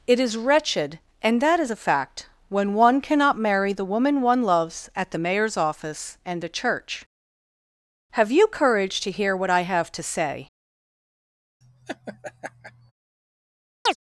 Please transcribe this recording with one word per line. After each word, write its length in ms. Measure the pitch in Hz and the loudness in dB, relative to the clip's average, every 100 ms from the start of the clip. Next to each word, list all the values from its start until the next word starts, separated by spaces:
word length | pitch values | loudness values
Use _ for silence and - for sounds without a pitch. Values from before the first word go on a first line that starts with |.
| - | 2
It 120 | 240 | 2
is 160 | 254 | 2
wretched, 640 | 220 240 302 302 - 147 165 _ _ | -2 2 2 2 -4 -4 -8 _ _
and 200 | 220 233 | 0 2
that 180 | 294 349 | 2 2
is 120 | 269 | 0
a 60 | 214 | -4
fact, 540 | - 143 131 - - _ _ | 0 0 -2 -12 -20 _ _
when 260 | 196 202 | -2 -2
one 280 | 208 233 269 | 4 4 4
cannot 360 | - 302 285 214 | 2 2 2 2
marry 360 | 214 196 196 | 0 0 0
the 100 | 196 | -2
woman 380 | 190 214 277 285 | -2 0 0 2
one 220 | 247 247 | 2 2
loves 460 | 220 170 165 - - - | 4 2 0 -8 -12 -8
at 160 | 185 | -6
the 60 | 165 | -4
mayor's 400 | 170 196 220 202 | 0 0 0 0
office 600 | 156 151 156 151 - - 185 | -2 -2 -10 -10 -14 -14 -10
and 160 | 175 | -8
the 80 | 165 | -8
church.' 560 | - 247 175 - - - _ _ _ _ _ _ _ _ _ _ | -4 -2 -2 -6 -14 -14 _ _ _ _ _ _ _ _ _ _
"'Have 180 | - 214 | 0 2
you 160 | 285 427 | 4 4
courage 540 | - 277 214 190 - | 4 2 2 -2 -4
to 100 | 202 | -8
hear 260 | 185 196 190 | -4 -2 -2
what 140 | 185 | 0
I 120 | 180 | 0
have 280 | 175 180 165 | 0 -2 -2
to 100 | - | -8
say? 460 | 156 - 151 135 135 _ _ _ _ _ _ _ _ _ _ _ _ _ - - - 208 - _ - _ - _ _ _ _ _ _ _ _ _ _ _ 330 - _ | -8 -4 -4 -6 -14 _ _ _ _ _ _ _ _ _ _ _ _ _ -14 -14 -14 -16 -18 _ -16 _ -20 _ _ _ _ _ _ _ _ _ _ _ -4 -4 _